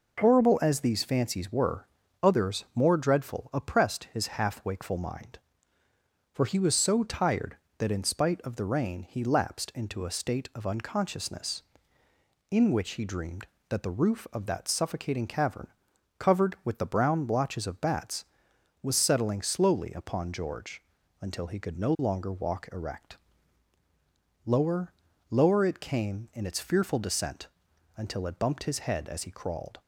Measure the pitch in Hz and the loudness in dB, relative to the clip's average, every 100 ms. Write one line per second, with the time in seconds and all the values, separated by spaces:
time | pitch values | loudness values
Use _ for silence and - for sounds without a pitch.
0 | _ - 214 254 240 - 156 139 120 107 | _ 2 6 8 6 6 4 4 2 0
1 | - 127 120 95 90 120 104 80 - _ | 0 0 0 -4 -4 0 0 -2 -12 _
2 | _ _ 190 156 95 - - 120 147 170 | _ _ 4 4 2 -2 -6 2 4 4
3 | 135 139 - - - 135 - 233 156 - | 4 2 2 -10 -4 -6 0 2 2 0
4 | - 117 - - 104 - 98 98 - 90 | -6 -6 -4 0 -2 -2 -6 -6 -4 -4
5 | 85 85 - - _ _ _ _ _ _ | -4 -8 -14 -20 _ _ _ _ _ _
6 | _ _ _ - 131 190 180 - - 220 | _ _ _ -2 0 2 2 2 2 2
7 | 220 - 180 113 - - _ _ 110 101 | 0 0 0 0 -4 -12 _ _ 0 0
8 | 95 - 156 175 131 117 98 143 107 90 | -2 0 0 0 -6 -4 -2 0 -2 -6
9 | - 123 117 143 - - - - 107 - | -8 -4 2 2 2 -6 -10 -6 -6 -6
10 | 90 - - 127 - - 104 110 - 208 | -6 -4 -2 -4 -4 -6 -4 -4 -2 -4
11 | 196 - - - - - _ _ _ _ | -2 -6 -8 -8 -8 -10 _ _ _ _
12 | _ _ _ _ _ 208 233 117 95 - | _ _ _ _ _ 4 4 4 0 -6
13 | 101 92 82 90 - _ _ 110 95 92 | -4 -4 -6 -8 -14 _ _ -4 -2 0
14 | 190 220 - 113 101 90 - - 165 - | 0 0 -6 -8 -4 -4 -4 -2 -2 -2
15 | - 131 113 - 139 - - _ _ _ | -4 -2 -2 0 0 -2 -16 _ _ _
16 | _ _ - 185 196 - - - - 104 | _ _ 4 6 4 0 -4 -2 0 4
17 | 131 160 123 117 139 - 98 90 156 117 | 4 2 0 0 0 -4 -6 -2 -2 -2
18 | - - - _ _ _ _ _ 135 - | -4 -10 -10 _ _ _ _ _ -2 2
19 | - 135 110 101 - - 190 131 82 90 | 4 4 2 -2 -4 2 4 2 -2 -8
20 | - 98 87 87 80 71 - - _ _ | -6 -4 -4 -4 -6 -6 -10 -16 _ _
21 | _ _ 98 92 85 101 98 85 110 160 | _ _ -8 -6 -6 -6 -6 -2 0 2
22 | 123 95 92 95 85 85 - 92 78 - | 0 0 -4 -4 -4 -4 -6 -8 -8 -8
23 | _ - _ _ _ _ _ _ _ _ | _ -20 _ _ _ _ _ _ _ _
24 | _ _ _ _ 113 120 156 175 180 _ | _ _ _ _ 0 2 2 -2 -6 _
25 | _ _ _ 117 165 202 190 - - 127 | _ _ _ 4 6 6 2 -2 -4 -2
26 | 104 98 117 117 98 - - 185 190 131 | -2 -4 -10 -6 -6 -6 0 0 2 -2
27 | 95 - 73 - - _ _ _ _ - | -2 -2 -4 -6 -18 _ _ _ _ -10
28 | 107 - 90 87 120 147 - 147 - 90 | -6 -4 -4 0 0 0 -4 -4 -2 -4
29 | - 87 - - 92 82 - - | -4 -10 -10 -8 -6 -6 -10 -16